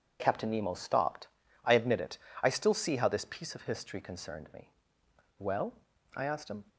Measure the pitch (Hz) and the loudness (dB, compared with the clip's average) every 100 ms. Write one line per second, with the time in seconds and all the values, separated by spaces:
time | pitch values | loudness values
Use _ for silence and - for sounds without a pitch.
0 | _ _ - - 110 110 98 90 - 123 | _ _ 2 2 -2 -2 -2 -6 0 2
1 | 82 - - _ _ _ - 120 120 110 | 2 -2 -20 _ _ _ 6 6 6 0
2 | - - - - 131 - 214 208 - 131 | 0 -10 -14 0 0 4 2 2 0 2
3 | 110 104 - - - - - 110 - 98 | 2 2 -4 -10 -10 -8 -6 -6 -6 -10
4 | - 87 - 78 71 - - _ _ _ | -8 -10 -8 -10 -12 -18 -20 _ _ _
5 | _ _ _ _ 98 101 208 - _ _ | _ _ _ _ -2 0 -2 -8 _ _
6 | _ - 139 151 - 104 - | _ -6 -4 -4 -8 -12 -12